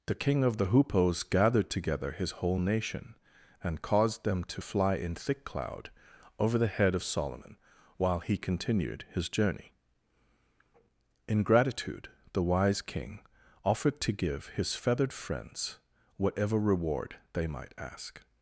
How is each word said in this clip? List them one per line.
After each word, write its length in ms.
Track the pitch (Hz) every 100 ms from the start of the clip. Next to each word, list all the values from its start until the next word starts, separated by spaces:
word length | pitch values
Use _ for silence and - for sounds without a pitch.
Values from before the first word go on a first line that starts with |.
| -
The 80 |
King 280 | 101 139 143
of 140 | 127 110
the 80 |
Hoopoes 560 | 92 123 139 98 90 85
gathered 480 | - 92 110 117 95
together 420 | 98 82 71 71
his 200 | 76 87
whole 280 | - 90 92
nation 580 | 92 110 - - - - _ _ - _
and 200 | 92 80
caused 420 | - 104 113 -
them 200 | 107 92 87
to 160 | -
fly 340 | - 101 95
in 220 | 92 85 82
thick 280 | - 135
cloud 460 | - 73 60 - - - - - - -
over 200 | 110 117
the 160 | 113
head 200 | - 98
of 80 | 90
Solomon 560 | - - 71 64 - - _ _ _ _
while 240 | 92 87
he 180 | - 101
continued 680 | - 87 - 110 65 55 -
his 180 | - 82
journey. 440 | - 104 - - _ _ _ _ _ _ _ _ _ _ _ _ _ _ _ -
In 140 | 107
gratitude 680 | 101 113 131 104 - 53 - _ _
the 120 | 98
wise 360 | 87 90 101 101
King 460 | - 85 58 101 _ _ _ _
offered 360 | - 110 151 -
to 100 | -
give 380 | 104 85 69 -
his 260 | - 90 -
feathered 360 | - 123 135
friends 680 | - - 67 55 - - - _ _ _ -
whatever 420 | 95 - 104 110
reward 600 | 107 92 82 69 50 - _
they 160 | - 82
might 260 | 67 - -
ask. 480 | 69 - - - _ _